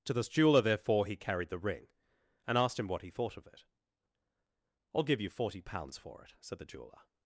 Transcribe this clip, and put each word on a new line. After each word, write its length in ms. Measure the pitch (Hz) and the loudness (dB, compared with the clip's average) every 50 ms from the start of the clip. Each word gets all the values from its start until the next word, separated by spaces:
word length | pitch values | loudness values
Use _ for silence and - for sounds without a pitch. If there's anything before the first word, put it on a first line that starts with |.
| _ | _
To 80 | - 123 | -2 -2
this 160 | 120 113 - | -2 -2 0
jeweller, 320 | - 156 156 156 147 131 | 2 6 6 8 8 8
therefore, 440 | 104 110 110 104 - - 110 104 101 | 6 6 2 2 2 2 2 2 2
he 100 | 98 104 | 0 -4
carried 340 | - - - 98 90 90 - | -8 -4 -4 -2 -2 -2 -4
the 100 | 92 87 | -6 -4
ring, 280 | 90 104 82 - - _ _ _ _ _ _ _ _ _ _ _ _ | -2 -4 -4 -4 -10 _ _ _ _ _ _ _ _ _ _ _ _
and 100 | - 120 | 0 2
asked 220 | 123 123 123 - - | 2 2 2 0 -4
him 80 | 110 | -4
what 160 | 92 90 82 - | -2 -4 -6 -6
he 80 | 92 | -10
thought 260 | _ - 120 107 - | _ -6 -6 -6 -6
of 80 | 98 - | -12 -18
it." 200 | - - - _ _ _ _ _ _ _ _ _ _ _ _ _ _ _ _ _ _ _ _ _ _ _ _ _ _ - | -20 -20 -20 _ _ _ _ _ _ _ _ _ _ _ _ _ _ _ _ _ _ _ _ _ _ _ _ _ _ -2
I'll 80 | 156 151 | -2 2
give 180 | 139 143 107 | 2 0 0
you 80 | 101 92 | 0 -6
forty 320 | - - 120 104 101 95 | -4 -4 -4 -4 -4 -8
pounds 380 | 90 - 104 90 76 67 65 - | -12 -8 -8 -8 -8 -8 -12 -14
for 240 | - - - - - | -14 -16 -16 -16 -20
it," 100 | - - _ | -20 -20 _
said 160 | - - - | -12 -12 -12
the 80 | - - | -12 -12
jeweller. 360 | - - 69 58 53 - - _ _ _ _ _ | -16 -14 -16 -16 -18 -20 -20 _ _ _ _ _